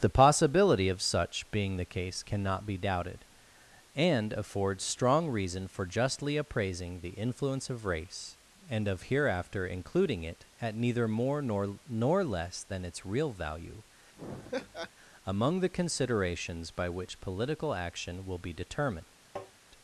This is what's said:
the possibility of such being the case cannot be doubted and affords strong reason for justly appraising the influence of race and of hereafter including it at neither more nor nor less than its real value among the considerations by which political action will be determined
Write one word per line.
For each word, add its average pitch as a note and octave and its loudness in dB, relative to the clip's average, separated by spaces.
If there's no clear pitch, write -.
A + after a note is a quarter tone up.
the A#2 6
possibility C#3+ 8
of F#2 0
such - 0
being G2 0
the F2+ 0
case F#2 -4
cannot G2 -2
be G#2 -2
doubted F2+ -2
and C3 2
affords G2 0
strong D3 2
reason F#2+ -2
for - -4
justly C3+ 0
appraising F2+ -4
the F2 -8
influence C3 -2
of A#2 -6
race F2 -4
and A2 0
of F#2+ -2
hereafter G#2 0
including F#2 0
it - -10
at A2+ -4
neither A#2 2
more B2+ 0
nor G2+ 0
nor C3+ 2
less F2+ -4
than F#2 -6
its F2+ -8
real C3 0
value F2 -8
among A#2+ 2
the F3+ 2
considerations G2 0
by F2+ -2
which F2+ -6
political B2+ -4
action F2+ -6
will F#2 -4
be F2 -6
determined F#2 -4